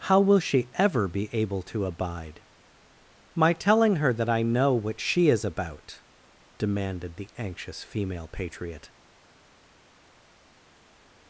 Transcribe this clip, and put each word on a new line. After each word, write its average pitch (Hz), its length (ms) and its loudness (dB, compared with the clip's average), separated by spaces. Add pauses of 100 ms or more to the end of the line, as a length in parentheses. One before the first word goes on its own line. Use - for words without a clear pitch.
How 196 140 6
will 196 200 6
she 127 300 0 (100)
ever 160 280 2
be 98 240 -4
able 101 300 -2
to 101 240 -4
abide 85 560 -6 (920)
my 165 180 4
telling 214 440 4
her 147 160 2
that 117 180 0
I 113 100 2
know 120 320 2
what 110 260 -2
she 175 300 2
is 113 160 2
about?" 85 560 -8 (560)
demanded 95 600 -4
the 98 200 -10
anxious 95 460 -10
female 92 440 -6
patriot. 85 640 -10 (2500)